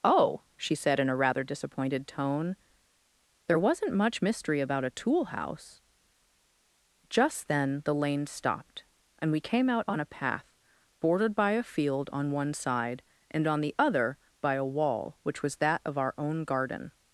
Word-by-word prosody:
"Oh," - - +6 0.2
she - - 0
said 145 -2 +2
in 135 -1 +3
a 130 - +1
rather 130 0 +3
disappointed 135 0 -4
tone. 150 +4 -2 0.9
There - - +5
wasn't 355 +2 +2
much 215 +4 +2
mystery 185 -7 +1
about 135 -1 0
a - - 0
tool 260 - +1
house! - - -8 1.3
Just 270 +4 +2
then 140 -1 +1
the 150 0 +1
lane 145 0 0
stopped, - - -4 0.3
and 160 -1 +1
we 155 0 +1
came 245 - +2
out 235 -3 +2
on 200 -6 0
a 150 - -2
path - - -4 0.5
bordered 200 +7 +3
by 205 -2 +4
a 235 +3 +2
field 140 - -1
on 145 +1 -1
one 145 +1 -1
side, 125 -2 -2 0.3
and 155 0 0
on 150 -1 +2
the 150 - -2
other 280 - +3 0.2
by 145 -2 +2
a 135 0 -1
wall 145 +1 -1
which 145 0 -4
was 145 -2 -2
that 155 +2 +3
of 150 -2 -5
our 130 -1 0
own 155 +2 -3
garden. 130 -2 -2
145 Hz, 170 wpm, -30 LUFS, 140-185 Hz, 1.3 s, Oh